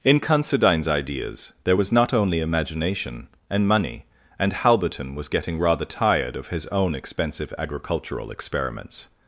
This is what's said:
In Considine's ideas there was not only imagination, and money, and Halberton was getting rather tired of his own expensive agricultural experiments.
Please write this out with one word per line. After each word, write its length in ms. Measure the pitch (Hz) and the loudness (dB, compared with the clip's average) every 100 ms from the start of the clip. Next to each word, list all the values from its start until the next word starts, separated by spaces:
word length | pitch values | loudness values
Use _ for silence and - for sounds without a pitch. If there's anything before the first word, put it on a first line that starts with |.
In 160 | 131 143 | 6 4
Considine's 680 | - 151 147 131 110 80 76 | 4 2 2 4 4 4 2
ideas 640 | 73 69 67 57 55 - _ | 0 0 -6 -6 -10 -14 _
there 140 | - | 2
was 160 | 92 92 | 2 4
not 220 | 117 120 | 4 4
only 260 | 120 98 85 | 2 2 0
imagination, 880 | 80 82 78 80 82 98 - 58 57 _ _ | 0 0 -2 -2 -2 -2 -8 -10 -14 _ _
and 180 | 101 101 | 0 2
money, 380 | 107 73 57 - _ _ - | 2 0 -8 -18 _ _ -2
and 140 | 98 | -2
Halberton 600 | 101 120 113 85 - 67 | 2 4 4 2 -4 -8
was 140 | 69 73 | -8 -2
getting 320 | 85 82 82 | -2 -2 0
rather 240 | 85 80 | 2 2
tired 540 | 78 - 110 82 64 67 | -2 0 2 2 0 -6
of 100 | 67 | -6
his 200 | 85 - | -6 -2
own 280 | 98 92 | 0 0
expensive 580 | 69 - - 80 - 73 - | -2 -6 -4 -4 -4 -6 -6
agricultural 720 | 78 71 - 82 - 62 50 | -6 -6 -4 -4 -2 -8 -6
experiments. 760 | 53 - 76 64 55 - - - _ | -10 -6 -4 -4 -6 -10 -12 -12 _